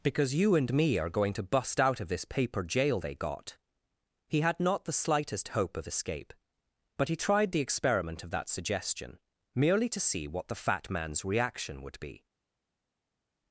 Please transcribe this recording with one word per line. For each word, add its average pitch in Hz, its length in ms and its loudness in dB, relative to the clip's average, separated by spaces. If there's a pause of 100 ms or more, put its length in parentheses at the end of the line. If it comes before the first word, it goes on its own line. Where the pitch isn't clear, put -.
"Because 139 300 0
you 190 220 4
and 131 180 2
me 143 240 4
are 82 140 0
going 101 220 2
to 107 100 -4
bust - 360 0
out 131 200 4
of 92 80 -4
this 87 180 -2
paper 117 380 0
jail 123 360 2
they 73 180 -4
got!" - 420 -6 (720)
He 151 140 2
had 165 180 2
not 180 260 2
the 160 60 -4
slightest 151 580 -2
hope 98 260 0
of 80 120 -6
escape. - 460 -6 (640)
But 139 100 2
he 160 80 0
tried 202 360 2
the 170 80 0
experiment 95 640 0
of 85 60 -12
that 85 200 -4
suggestion - 680 -6 (360)
merely 185 340 4
to 202 100 -6
see 76 280 -2
what 82 200 -6
the 104 80 -4
fat - 340 -2
man's 80 360 -4
reaction 98 560 -2
would 69 180 -12
be. 67 240 -12 (1300)